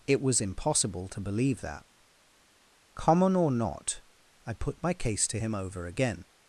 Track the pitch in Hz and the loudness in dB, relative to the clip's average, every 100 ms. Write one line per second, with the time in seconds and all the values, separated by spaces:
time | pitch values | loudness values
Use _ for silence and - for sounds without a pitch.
0 | - 139 135 120 98 90 156 147 110 90 | 2 2 4 2 0 -2 0 2 0 -4
1 | 95 - 98 104 135 120 82 71 - _ | -8 -6 -4 0 0 0 -6 -12 -16 _
2 | _ _ _ _ _ _ _ _ _ - | _ _ _ _ _ _ _ _ _ -2
3 | - 170 190 185 160 120 110 - - - | 4 6 6 4 2 2 -2 -4 -8 -8
4 | - _ _ _ - 110 143 - 170 175 | -14 _ _ _ -10 -6 -6 -2 -4 -2
5 | 120 101 - 107 113 104 95 90 87 90 | -2 0 0 0 -4 -4 -6 -8 -8 0
6 | 131 87 - _ | 0 -2 -12 _